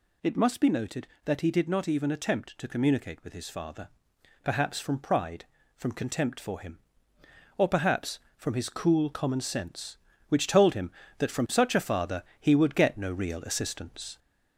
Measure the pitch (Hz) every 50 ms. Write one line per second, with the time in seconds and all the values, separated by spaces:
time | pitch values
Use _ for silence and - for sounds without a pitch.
0 | _ _ _ _ - 165 - - 214 247 - - 294 269 170 117 110 98 - -
1 | - _ _ _ _ - 147 139 165 165 165 175 160 160 185 190 180 170 151 147
2 | 143 143 151 147 - - 185 110 - - - - - 120 - 120 131 147 139 120
3 | - 87 82 - _ 87 - 87 - - - 92 80 78 78 - - - _ _
4 | _ _ _ _ _ _ _ _ _ - 131 131 147 - - - - - 139 139
5 | - - 190 127 90 85 85 85 - _ _ _ _ _ _ _ - 127 110 -
6 | 123 123 - - 151 120 123 - - 107 98 - - 87 82 - _ _ _ _
7 | _ _ _ _ - - - - - _ _ - 202 180 - 160 147 190 139 -
8 | - - - - _ _ _ _ - 139 110 123 117 - - - - 170 165 156
9 | 151 147 - - - 135 131 131 123 - - 127 90 85 - - - - - _
10 | _ _ _ _ _ _ 151 143 - - - 190 202 180 - 113 90 - _ -
11 | - - _ _ 143 - - - 120 - - - 247 247 - 190 - - 113 92
12 | 87 90 95 87 - _ _ _ - 156 147 143 160 147 - - 160 - - 104
13 | 98 92 90 90 98 85 82 82 - 101 - - 110 - - - 87 87 - -
14 | - - - _ _ _ _ _ _ _ _